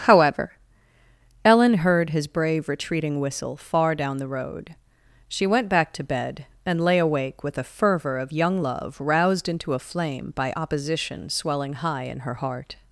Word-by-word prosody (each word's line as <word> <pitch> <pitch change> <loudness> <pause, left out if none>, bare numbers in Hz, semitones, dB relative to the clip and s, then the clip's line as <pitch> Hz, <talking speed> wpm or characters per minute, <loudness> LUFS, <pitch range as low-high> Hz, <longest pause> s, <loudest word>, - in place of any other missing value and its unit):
However, - - +7 0.9
Ellen 230 +1 +9
heard 170 -2 +3
his 155 -1 -1
brave, 160 0 -1
retreating 145 +1 -3
whistle 140 -1 -4
far 160 +2 +1
down 140 -3 -3
the 135 0 -6
road. 135 +5 -8 0.5
She 195 - -1
went 225 +2 +2
back 165 -4 +3
to 155 - -7
bed, 135 +1 -5 0.2
and 175 -2 0
lay 180 +1 +5
awake 150 -6 0
with 145 -1 -5
a - - -3
fervor 155 - 0
of 130 +3 -6
young 170 +3 +1
love 130 0 -5
roused 165 +6 +2
into 170 -4 -3
a 130 - -2
flame 155 -5 -6
by 130 -2 -2
opposition 155 -1 -4
swelling 145 -2 -2
high 145 -4 -4
in - - -9
her 125 -2 -6
heart. 125 0 -7
155 Hz, 165 wpm, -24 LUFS, 140-170 Hz, 0.9 s, Ellen